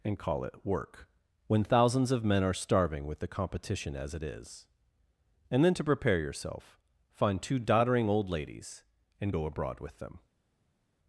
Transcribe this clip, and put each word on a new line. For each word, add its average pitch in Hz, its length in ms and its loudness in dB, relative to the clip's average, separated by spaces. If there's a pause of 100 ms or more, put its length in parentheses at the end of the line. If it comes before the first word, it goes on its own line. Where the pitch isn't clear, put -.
And 104 140 -2
call 73 260 -2
it - 220 -12
Work, - 440 -4 (380)
when 107 160 4
thousands 123 480 4
of 117 140 0
men 98 180 4
are 92 100 2
starving 80 520 0
with 76 140 -8
the 90 80 -6
competition 90 680 -6
as 71 180 -8
it 80 100 -6
is! 60 440 -12 (840)
And 131 140 4
then 180 120 6
to 165 80 -4
prepare 131 360 2
yourself, - 600 -8 (300)
find 101 320 0
two 135 180 -2
doddering 117 500 4
old 104 200 2
ladies, 69 540 -8 (360)
and 101 140 -2
go 80 140 -2
abroad 73 360 -4
with - 180 -12
them." - 220 -14 (880)